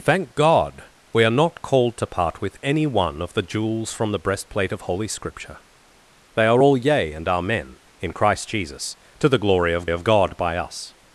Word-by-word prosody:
Thank 190 -1 +1
God, 140 - +3 0.3
we 115 - +6
are 115 +1 +3
not 165 +3 +2
called 120 -4 +2
to - - -3
part - - -3
with 100 -1 -6
any 150 +3 +1
one 90 - -1
of 85 0 -8
the 110 - -1
jewels 110 +5 -4
from 115 -2 -3
the 100 - -1
breastplate 95 0 -3
of 105 - -7
Holy 100 +5 -4
Scripture: - - -9 0.8
they 110 0 +4
are 120 +4 +6
all 140 0 +7
yea 135 - +1
and 80 +2 -11
amen 90 -8 -1 0.2
in - - -7
Christ - - +1
Jesus - - -5 0.2
to 155 - +4
the 130 -6 +2
glory 90 -4 +3
of 85 +1 -3
of 85 +1 -3
God 110 -3 +3
by - - -2
us - - -7
110 Hz, 200 wpm, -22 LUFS, 90-130 Hz, 0.8 s, all